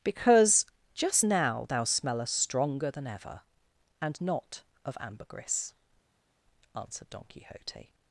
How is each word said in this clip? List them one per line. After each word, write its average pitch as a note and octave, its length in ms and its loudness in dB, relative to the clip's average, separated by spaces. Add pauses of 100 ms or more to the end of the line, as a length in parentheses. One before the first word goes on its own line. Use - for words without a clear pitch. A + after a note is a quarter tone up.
"Because A3 600 6 (300)
just - 280 2
now C#3+ 460 2
thou A#2+ 160 -2
smellest A#2 500 -2
stronger C#3 560 -2
than C#3 160 -10
ever, A2+ 360 -12 (580)
and D3+ 220 -4
not - 420 -6 (220)
of C3+ 120 -8
ambergris," - 760 -8 (1000)
answered - 360 -12
Don - 180 -14
Quixote. - 640 -18 (200)